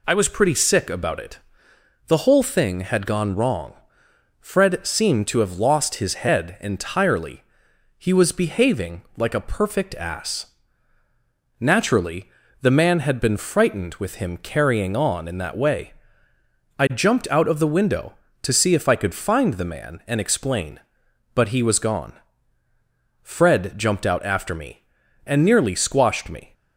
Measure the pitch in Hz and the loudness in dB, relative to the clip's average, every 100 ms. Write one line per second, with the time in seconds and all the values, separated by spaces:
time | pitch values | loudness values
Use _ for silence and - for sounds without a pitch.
0 | - 185 196 - 196 135 - 196 - 90 | 2 2 0 2 2 2 2 2 0 -6
1 | 85 69 55 - _ _ _ _ _ _ | -6 -6 -10 -18 _ _ _ _ _ _
2 | - 160 - 277 240 - 113 90 90 117 | -2 2 6 4 4 0 0 -2 -2 -4
3 | 98 107 104 92 123 92 69 - _ _ | -2 -2 0 0 -2 -2 -8 -18 _ _
4 | _ _ _ _ - 185 196 175 - - | _ _ _ _ -2 2 2 2 -4 0
5 | 220 117 101 120 101 90 117 151 - - | 2 2 2 0 0 0 0 2 0 -4
6 | 95 - - 135 82 95 101 95 - - | -6 -2 0 0 -2 -10 -8 -6 -4 -2
7 | 196 98 78 62 _ _ _ _ _ _ | 0 0 -4 -14 _ _ _ _ _ _
8 | - 185 175 - 170 - 262 151 85 85 | 0 4 4 2 -2 2 2 2 -4 -10
9 | _ - 113 110 - - 208 - 190 - | _ -4 -2 -2 -4 -2 -2 -2 -6 -8
10 | 170 156 - - - _ _ _ _ _ | -8 -8 -8 -10 -10 _ _ _ _ _
11 | _ _ _ _ _ _ 123 202 - 110 | _ _ _ _ _ _ 0 0 2 0
12 | 87 87 - _ _ _ 127 139 170 175 | 0 -10 -14 _ _ _ 2 4 4 2
13 | 139 123 117 104 - 202 226 104 87 - | 0 0 0 0 -2 2 2 0 -10 -8
14 | 98 - 90 87 - 151 147 113 95 107 | -10 -6 -8 -8 -4 0 2 2 0 0
15 | 147 87 82 90 90 104 147 101 - - | -2 -2 -6 -8 -6 -2 -2 -2 -8 -20
16 | _ _ _ _ _ _ _ - 139 120 | _ _ _ _ _ _ _ -2 -2 2
17 | 196 247 - 143 160 156 156 160 208 87 | 2 2 0 0 2 2 2 2 0 -2
18 | - - _ _ - 127 185 165 - 117 | -6 -18 _ _ -2 0 2 2 4 2
19 | 98 - - 240 233 95 87 73 58 85 | 0 -4 0 2 2 -2 -6 -8 -14 -16
20 | - 113 98 - 135 120 76 60 _ _ | -6 -4 -2 -4 -2 -2 -4 -12 _ _
21 | _ _ _ - 113 127 117 107 110 101 | _ _ _ 0 2 2 2 2 0 -4
22 | 58 - _ _ _ _ _ _ _ _ | -6 -18 _ _ _ _ _ _ _ _
23 | _ _ - - 175 127 92 - 107 98 | _ _ -18 2 4 4 0 -2 -2 0
24 | 104 87 101 98 - 82 71 - _ _ | 0 -2 -2 -4 -4 -10 -10 -18 _ _
25 | _ _ - 143 175 233 117 90 - 135 | _ _ -2 2 4 4 2 -2 -2 2
26 | 120 - - 82 - _ _ | 2 0 -10 -14 -16 _ _